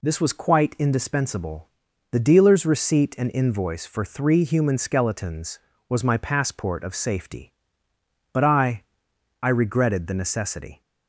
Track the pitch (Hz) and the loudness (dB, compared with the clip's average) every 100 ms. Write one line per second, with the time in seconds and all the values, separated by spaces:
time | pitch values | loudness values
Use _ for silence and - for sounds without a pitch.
0 | 143 - 156 - - 160 151 - 143 131 | -2 0 -2 -2 2 2 2 0 0 0
1 | - 143 135 101 82 80 - _ _ _ | -2 -4 -2 -4 -6 -10 -14 _ _ _
2 | _ 120 117 180 196 196 160 151 - 151 | _ 0 6 8 8 6 4 0 2 2
3 | 143 - 123 131 131 101 90 85 - - | 0 -2 -4 0 0 0 -4 -6 -8 -8
4 | 101 - 143 165 170 160 147 131 - 139 | -6 -4 2 2 2 0 0 0 0 0
5 | 120 104 92 80 80 - _ _ _ 123 | 0 -2 -8 -8 -12 -16 _ _ _ -2
6 | 123 117 - 143 131 - 101 85 92 - | 0 -2 -2 -2 -4 -6 -6 -6 -8 -8
7 | 123 95 - 60 64 _ _ _ _ _ | -4 -6 -6 -16 -16 _ _ _ _ _
8 | _ _ _ 131 147 147 127 113 _ _ | _ _ _ 0 2 2 0 -4 _ _
9 | _ _ _ _ 127 120 107 127 123 98 | _ _ _ _ 0 0 2 2 0 0
10 | 85 95 90 113 101 80 - - _ _ | -4 -4 -4 -4 -6 -8 -14 -18 _ _